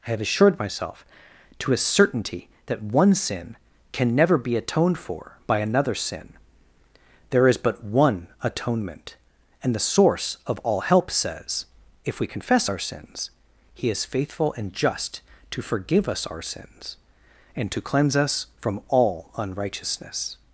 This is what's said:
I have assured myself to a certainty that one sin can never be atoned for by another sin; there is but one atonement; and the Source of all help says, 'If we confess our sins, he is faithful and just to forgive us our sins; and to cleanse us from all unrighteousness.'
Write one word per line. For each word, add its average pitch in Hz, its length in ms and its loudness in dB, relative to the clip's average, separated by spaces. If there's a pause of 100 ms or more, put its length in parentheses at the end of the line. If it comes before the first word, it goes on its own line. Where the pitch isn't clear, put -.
I 117 40 -4
have 110 100 -2
assured 196 360 4
myself - 480 -8 (540)
to 135 140 0
a 113 40 2
certainty - 720 0 (160)
that 110 180 -4
one 143 300 6
sin 101 420 -4 (360)
can 120 240 0
never 165 220 6
be 120 180 -2
atoned 160 420 0
for - 480 -12
by 110 140 2
another 117 340 0
sin; - 400 -8 (960)
there 127 180 6
is 123 100 6
but - 260 -2
one 107 420 2 (160)
atonement; 113 760 -4 (460)
and 123 140 0
the 101 120 -2
Source - 500 2 (100)
of 107 140 -2
all 107 180 0
help 180 320 4
says, - 540 -6 (380)
'If - 160 -6
we 110 60 0
confess - 420 0
our 98 140 -4
sins, - 500 -10 (440)
he 123 160 -2
is - 160 -4
faithful 147 480 -2
and 101 180 -6
just - 480 -2 (320)
to 131 100 -6
forgive 120 460 0
us - 200 -6
our 82 140 -8
sins; - 540 -14 (580)
and 104 160 -4
to 104 120 -4
cleanse 143 340 2
us 143 300 0 (120)
from 104 300 -4
all 107 480 2
unrighteousness.' - 1000 -8 (160)